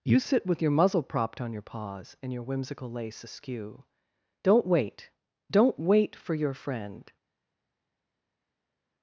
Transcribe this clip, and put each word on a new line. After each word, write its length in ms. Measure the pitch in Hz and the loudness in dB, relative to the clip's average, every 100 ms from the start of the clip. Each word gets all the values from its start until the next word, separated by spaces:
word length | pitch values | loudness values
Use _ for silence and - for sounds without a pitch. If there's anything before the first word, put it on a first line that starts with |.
You 160 | - 247 | 4 2
sit 280 | - 262 185 | 4 0 0
with 160 | 175 | 0
your 80 | 156 | 2
muzzle 320 | 147 190 180 | 4 2 2
propped 360 | 135 135 113 - | -2 -2 -2 -4
on 140 | 120 | -8
your 80 | 110 | -8
paws, 560 | - 113 107 98 - - | -10 -10 -10 -10 -14 -12
And 100 | 127 | -8
your 80 | 123 | -8
whimsical 500 | 120 135 131 135 123 | -6 -6 -6 -8 -8
lace 320 | 120 113 - | -8 -8 -10
askew. 640 | 117 - - 120 107 110 _ _ _ _ _ _ | -18 -14 -10 -8 -8 -14 _ _ _ _ _ _
Don't 220 | 185 226 | 4 4
wait, 460 | - 170 104 - - _ _ _ _ | 4 0 0 -8 -20 _ _ _ _
don't 260 | 190 254 - | 4 4 2
wait 380 | 165 214 214 | 4 4 4
for 180 | - - | -4 -6
your 220 | 156 147 | -2 -2
friend 560 | 135 - 123 104 98 - _ _ _ _ _ _ _ _ _ _ _ _ _ _ _ _ _ _ _ | -4 -6 -6 -8 -12 -18 _ _ _ _ _ _ _ _ _ _ _ _ _ _ _ _ _ _ _